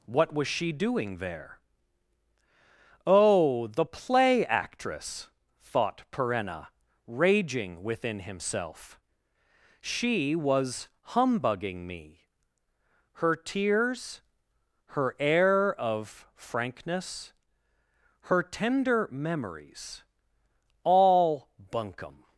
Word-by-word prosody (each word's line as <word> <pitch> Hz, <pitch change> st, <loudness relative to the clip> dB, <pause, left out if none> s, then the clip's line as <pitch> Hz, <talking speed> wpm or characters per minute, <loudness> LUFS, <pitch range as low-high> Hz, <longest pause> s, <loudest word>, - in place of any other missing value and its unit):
What 155 Hz, +8 st, +1 dB
was 145 Hz, -2 st, -1 dB
she 170 Hz, +5 st, -1 dB
doing 165 Hz, -, -3 dB
there? 90 Hz, -2 st, -10 dB, 1.5 s
"Oh, 180 Hz, -, +6 dB
the 115 Hz, +10 st, -1 dB
play 255 Hz, +7 st, +3 dB
actress!" -, -, -4 dB, 0.3 s
thought -, -, -2 dB
Perenna, 105 Hz, -11 st, -3 dB, 0.4 s
raging 130 Hz, -, +1 dB
within 115 Hz, -1 st, -5 dB
himself. 90 Hz, -4 st, -8 dB, 0.8 s
"She 195 Hz, -11 st, 0 dB
was 135 Hz, -6 st, -1 dB, 0.3 s
humbugging 105 Hz, -, 0 dB
me. 80 Hz, -4 st, -15 dB, 0.9 s
Her 165 Hz, 0 st, +1 dB
tears, 205 Hz, +9 st, -1 dB, 0.7 s
her 140 Hz, -4 st, -1 dB
air 190 Hz, +7 st, +4 dB
of 110 Hz, -2 st, -6 dB
frankness, 130 Hz, +10 st, -7 dB, 1.0 s
her 180 Hz, -, +5 dB
tender 230 Hz, +4 st, 0 dB
memories: 130 Hz, -, -8 dB, 0.8 s
all 180 Hz, -6 st, +5 dB
bunkum! 100 Hz, 0 st, -9 dB
150 Hz, 80 wpm, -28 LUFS, -, 1.5 s, Oh